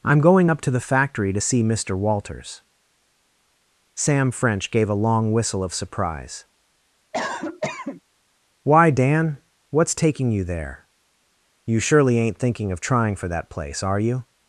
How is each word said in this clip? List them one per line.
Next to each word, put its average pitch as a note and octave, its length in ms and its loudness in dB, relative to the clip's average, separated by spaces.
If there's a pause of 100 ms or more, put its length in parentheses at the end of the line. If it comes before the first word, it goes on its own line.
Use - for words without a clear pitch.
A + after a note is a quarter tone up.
I'm D3 160 4
going F3 300 6
up D#3+ 140 0
to C#3+ 100 -2
the B2 80 0
factory C3 540 0
to G2+ 80 -2
see A#2+ 240 0
Mister A2 320 -2
Walters." G2+ 680 -4 (1300)
Sam C#3 340 0
French A2 400 -2
gave A2 180 2
a G#2 140 0
long A2+ 300 2
whistle G#2+ 320 0
of F2+ 100 -6
surprise. E2 720 -8 (2250)
"Why, D#3+ 260 6
Dan, C#3+ 480 0 (320)
what's D#3+ 240 0
taking C3+ 360 0
you G2+ 140 0
there? E2 440 -8 (760)
You A2+ 140 0
surely C3+ 380 4
ain't A2+ 180 0
thinking A2 340 -2
of F2+ 120 -6
trying A2+ 340 0
for F2+ 120 -8
that E2+ 200 -6
place, D2+ 340 -10
are G2 180 -2
you? A#2 260 -2 (240)